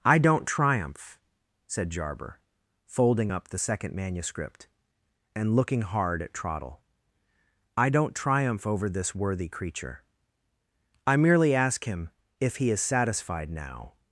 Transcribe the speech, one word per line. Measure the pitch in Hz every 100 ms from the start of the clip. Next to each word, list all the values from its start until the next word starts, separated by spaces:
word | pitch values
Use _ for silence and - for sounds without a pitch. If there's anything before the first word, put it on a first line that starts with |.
"I | 123 160
don't | 160 156 -
triumph," | - 143 127 76 71 - - _ _ _ _ _
said | - 87
Jarber, | 85 76 65 65 - _ _ _ _
folding | _ - 123 113 104
up | 92 -
the | 95
second | - 107 92 95
manuscript, | 95 90 - - 73 _ - _ _ _ _ _ _
and | 107 107 117
looking | 127 127
hard | 98 107 90 85
at | 82
Trottle. | - 90 78 65 69 _ _ _ _ _ _ _ _ _ -
"I | 127
don't | 147 151 -
triumph | 143 135 135 107 110
over | 107 104
this | 92 90 95
worthy | 98 92 82
creature. | - 90 - 64 - _ _ _ _ _ _ _ _ _ _ -
I | 139
merely | 160 170 160
ask | 131 131 - -
him | 90 82 _ _ _
if | 131 -
he | 127
is | 104
satisfied | - 127 117 104 - 85 78
now?" | 80 69 60 60 _ _